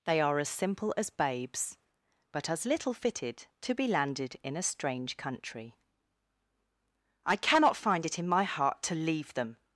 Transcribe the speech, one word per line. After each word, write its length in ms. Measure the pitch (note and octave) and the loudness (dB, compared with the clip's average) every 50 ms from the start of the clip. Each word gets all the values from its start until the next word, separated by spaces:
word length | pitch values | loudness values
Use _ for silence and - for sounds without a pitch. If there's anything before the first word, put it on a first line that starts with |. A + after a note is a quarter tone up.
| _ | _
They 140 | E3+ E3 D#3+ | 2 4 4
are 200 | D3+ C#3+ D3 D3 | 4 4 4 2
as 100 | D3 - | 0 -2
simple 440 | - - F#3+ F#3+ G3 - G#3+ G#3+ - | -2 -2 0 0 0 0 -2 -2 0
as 120 | - F#3 - | -2 -2 -4
babes, 680 | _ - D3+ C#3 B2+ B2 B2 B2+ - - - - - _ _ _ _ _ _ _ _ _ _ _ | _ 0 0 0 2 -2 -6 -6 -4 -6 -6 -6 -6 _ _ _ _ _ _ _ _ _ _ _
but 180 | - D3+ - - | -8 -6 -2 -2
as 160 | E3 E3 - | -2 -2 0
little 280 | A#3+ D4+ E4 - C4+ A#3 | 0 0 0 0 -4 -4
fitted 520 | - - A#3+ - - - A#2+ A#2 - - _ _ _ | 0 -2 -2 -2 0 -6 -6 -6 -8 -16 _ _ _
to 140 | - - B3+ | -4 -4 -2
be 120 | B3+ C4+ | 0 0
landed 500 | B3 G3 D#3 C#3+ C#3 C#3 C3+ C3+ B2 - - - | 2 2 2 2 0 -2 -4 -4 -6 -6 -8 -8
in 140 | C3+ C#3 | -6 -4
a 60 | E3+ F#3 | -2 -4
strange 540 | - - - - C#3 B2+ B2+ B2+ B2 - | -4 -4 -2 -2 -2 -2 -2 -6 -6 -8
country. 580 | - - C#3 B2+ - - - - A2+ A2+ A#2 _ _ _ _ _ _ _ _ _ _ _ _ _ _ _ _ _ _ _ _ _ _ _ _ _ _ _ _ _ _ _ | -6 -6 -6 -6 -6 -10 -12 -10 -10 -12 -14 _ _ _ _ _ _ _ _ _ _ _ _ _ _ _ _ _ _ _ _ _ _ _ _ _ _ _ _ _ _ _
I 100 | - F#3+ | 0 0
cannot 420 | - - - D4+ D#4+ D4+ - - | 2 4 4 6 8 8 6 4
find 280 | - - A3 F#3+ E3+ D#3+ | 4 2 2 2 2 2
it 120 | D#3 - | -2 -2
in 100 | - F3 | -2 0
my 160 | F3+ F3 F#3 G3 | 2 4 4 2
heart 380 | F#3+ - C#3 C#3 C#3 - - - | 2 0 2 0 0 0 -2 -4
to 120 | - F3+ | -4 -2
leave 380 | D#3+ D#3+ D#3+ D#3+ D#3 C#3+ - - | 0 0 0 0 -2 -4 -6 -4
them! 240 | C3 A#2+ A2+ A#2 _ _ _ _ | -4 -4 -4 -6 _ _ _ _